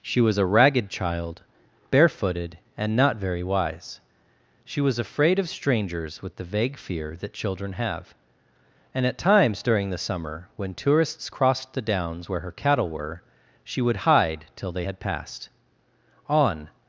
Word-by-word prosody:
She 125 - +1
was 110 -3 +3
a 95 - +4
ragged 125 +2 +6
child, 85 -3 -4 0.5
barefooted 90 - +3 0.2
and 105 +1 -2
not 130 -1 +4
very 90 -3 -3
wise; 90 -3 -3 0.6
she - - -3
was 135 -4 +2
afraid 150 +9 +2
of 195 -2 +1
strangers 90 - -2
with 95 - -10
the - - -7
vague 105 +9 -1
fear 80 - -7
that 100 +2 -8
children 100 -1 -5
have. - - -5 0.8
And 130 -1 +1
at 125 - -1
times 185 - +5
during 100 -5 +1
the 90 - -4
summer, 85 0 -6
when 95 -2 -6
tourists 155 - +1
crossed 130 0 +1
the 130 - -3
downs 90 -5 -3
where 90 -4 -2
her 90 - -8
cattle 140 - +1
were, 80 +2 -8 0.4
she - - -4
would 120 -1 0
hide 80 - +4
till 90 - -6
they 90 0 -4
had 95 +1 -6
passed. - - -6 0.8
On 110 - +2
100 Hz, 160 wpm, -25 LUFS, 85-130 Hz, 0.8 s, ragged